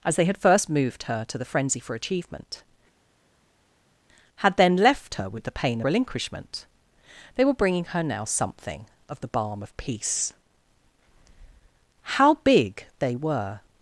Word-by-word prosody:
As 165 -1 +1
they 175 - +3
had 195 +3 0
first 190 -1 +5
moved 140 -5 -1
her 110 -1 -5
to 140 - -8
the 125 - -7
frenzy 130 +1 -1
for 120 +1 -9
achievement, 175 - -7 1.8
had 200 -2 +2
then 180 -2 +7
left 250 +9 +4
her 95 -2 -6
with 110 +2 -12
the - - -7
pain 120 -5 -2
relinquishment, 230 - -3 0.7
they 255 - +4
were 285 - +4
bringing 185 -7 0
her 170 -1 -3
now 130 -9 -4
something - - -4 0.2
of - - -12
the - - -9
balm 105 -2 -5
of 105 - -17
peace. 110 -6 -2 1.7
How 290 +3 +5
big 115 - +4
they 130 -4 -1
were! 120 -8 -4
145 Hz, 150 wpm, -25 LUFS, 115-190 Hz, 1.8 s, then